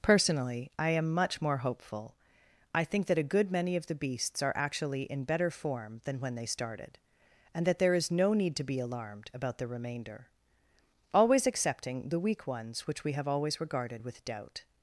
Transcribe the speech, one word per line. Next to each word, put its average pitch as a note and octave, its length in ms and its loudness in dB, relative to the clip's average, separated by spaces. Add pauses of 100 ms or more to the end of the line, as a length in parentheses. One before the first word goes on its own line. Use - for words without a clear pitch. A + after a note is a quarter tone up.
Personally C#3 760 4
I D#3+ 120 2
am D#3+ 220 2
much F3 280 0
more D3 160 2
hopeful. A#2 580 -6 (580)
I E3 100 2
think G3+ 240 -2
that E3 120 4
a D#3 40 0
good F#3+ 280 2
many F3+ 240 0
of E3 120 -2
the E3 80 -4
beasts C3 460 -4
are C#3 140 0
actually C#3+ 480 -2
in C#3 220 -6
better E3+ 260 0
form A#2 540 -8
than C3+ 140 -4
when B2 160 -4
they A#2 100 -6
started, A2+ 520 -8 (560)
and E3+ 140 0
that F3 120 2
there F3+ 140 6
is F3 160 2
no F#3 240 4
need F#3 220 2
to D3+ 80 -4
be C3 160 -2
alarmed A2+ 540 -8
about B2 240 -4
the B2 100 -4
remainder, A#2+ 600 -8 (840)
always A#3 320 8
excepting C3 640 0
the E3 100 0
weak G#3 280 -2
ones A2+ 400 -6
which - 160 -6
we D3+ 100 0
have C#3+ 140 -2
always C#3+ 340 0
regarded A#2+ 420 -4
with A#2+ 220 -10
doubt. - 400 -10 (200)